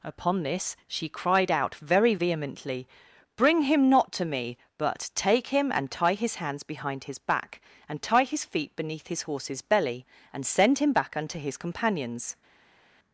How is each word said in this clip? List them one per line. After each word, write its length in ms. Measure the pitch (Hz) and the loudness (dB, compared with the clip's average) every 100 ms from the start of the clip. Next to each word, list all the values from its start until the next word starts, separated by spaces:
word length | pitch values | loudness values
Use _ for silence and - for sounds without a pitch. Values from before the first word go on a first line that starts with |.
Upon 400 | 160 - 175 190 | -12 -4 0 0
this 320 | 143 180 - - _ | -2 -4 -6 -10 _
she 220 | - 160 | -8 -8
cried 420 | - 180 190 185 | -4 2 2 4
out 240 | 156 127 | 2 0
very 400 | - 147 185 233 | -4 2 4 4
vehemently," 760 | 196 175 160 143 - 143 127 127 - _ _ _ - | 4 0 0 -4 -8 -8 -8 -8 -20 _ _ _ 2
Bring 280 | 269 330 | 4 4
him 240 | 269 302 262 | 4 6 8
not 240 | 262 - | 6 4
to 120 | - 170 | -4 -4
me, 320 | 135 120 120 _ - | -2 -6 -10 _ -4
but 340 | 151 - - | -4 -4 -8
take 340 | - 196 240 - | -2 2 2 2
him 240 | 277 277 | 0 0
and 180 | 139 139 | -2 -4
tie 240 | - 175 | 0 0
his 220 | 196 226 - | 2 -4 -4
hands 260 | 156 143 | -6 -6
behind 440 | - 143 139 135 - | -10 -8 -6 -6 -10
his 120 | 135 | -10
back 440 | - 151 - - _ - - | -2 -2 -2 -20 _ -20 -12
and 140 | 151 | -10
tie 220 | - 233 | 2 2
his 200 | 262 294 | 2 -4
feet 320 | - 170 147 - | -4 -6 -6 -8
beneath 320 | 156 156 - | -8 -8 -8
his 140 | 170 | -8
horse's 400 | - 139 - 135 | -6 -8 -6 -10
belly, 440 | _ 214 143 123 - _ _ | _ 2 2 -4 -12 _ _
and 120 | - 135 | -8 -2
send 340 | - 214 269 | 4 4 4
him 120 | 294 | 2
back 240 | 254 - 151 | 2 0 -6
unto 220 | 156 165 | -6 -6
his 180 | 139 - | -8 -6
companions." 800 | 175 - 226 185 120 120 - - _ _ _ _ _ _ _ | -8 -2 -2 -2 -4 -8 -10 -16 _ _ _ _ _ _ _